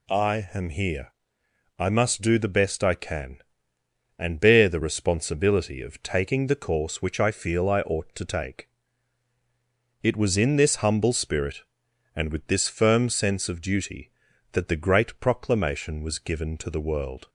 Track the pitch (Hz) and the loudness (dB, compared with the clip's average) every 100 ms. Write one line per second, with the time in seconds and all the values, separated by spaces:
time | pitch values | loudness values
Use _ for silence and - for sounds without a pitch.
0 | _ 98 104 110 101 101 90 73 98 71 | _ 0 2 0 -4 -6 -6 -2 -2 -2
1 | 62 _ _ _ _ _ _ - 92 107 | -8 _ _ _ _ _ _ -4 0 2
2 | 120 - 110 113 107 98 98 - 98 87 | 2 0 2 2 2 2 2 2 -2 -2
3 | - 78 65 67 _ _ _ _ _ _ | -6 -8 -8 -16 _ _ _ _ _ _
4 | _ - 85 82 107 117 101 82 76 - | _ -8 -6 4 6 8 6 2 -4 -2
5 | - 82 - 78 98 101 - 67 - - | -2 -2 -4 0 2 2 -2 -12 -12 -14
6 | - 92 95 131 135 143 - 80 78 - | -4 -2 0 -2 0 -2 0 -2 -2 -4
7 | 92 - 107 - - 87 95 101 - 80 | -6 0 -2 0 -2 0 2 0 0 -4
8 | - - 87 85 65 - - _ _ _ | -6 -12 -6 -6 -6 -12 -20 _ _ _
9 | _ _ _ _ _ _ _ _ _ _ | _ _ _ _ _ _ _ _ _ _
10 | 110 107 104 92 123 147 147 - 107 107 | -2 2 0 2 2 4 4 4 2 4
11 | 110 123 - 76 71 - _ _ _ _ | 2 0 -2 -2 -4 -8 _ _ _ _
12 | _ - 78 78 - 98 - - 110 117 | _ -6 -4 -4 -2 -2 -2 2 4 4
13 | 120 - 101 98 - 87 95 98 - 98 | 2 0 -2 -2 -4 -6 -2 -4 -4 -12
14 | - _ _ _ _ - 87 82 90 95 | -18 _ _ _ _ -4 -2 -2 4 2
15 | 117 - 127 123 - 117 78 76 - 92 | 2 -2 -2 -2 0 0 0 -2 -6 -6
16 | 78 76 - 78 80 80 - 80 78 73 | -6 -8 -6 -4 -4 -6 -6 -6 -2 -4
17 | 67 65 - | -4 -10 -16